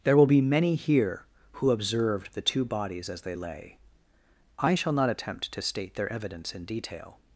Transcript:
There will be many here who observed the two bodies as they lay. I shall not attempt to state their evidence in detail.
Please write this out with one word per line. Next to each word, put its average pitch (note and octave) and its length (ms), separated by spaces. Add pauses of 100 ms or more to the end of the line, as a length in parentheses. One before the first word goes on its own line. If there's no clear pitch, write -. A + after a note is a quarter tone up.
There C#3 140
will D3 100
be C#3+ 140
many D3+ 340
here A#2 520 (260)
who C3+ 180
observed G#2+ 640
the G#2+ 60
two C3 240
bodies G2+ 440
as F2+ 140
they F#2 120
lay. E2+ 460 (800)
I E3 160
shall E3+ 200
not C3+ 160
attempt - 440
to - 100
state F#2+ 320
their G#2 180
evidence F#2+ 420
in F2 100
detail. F2 540 (160)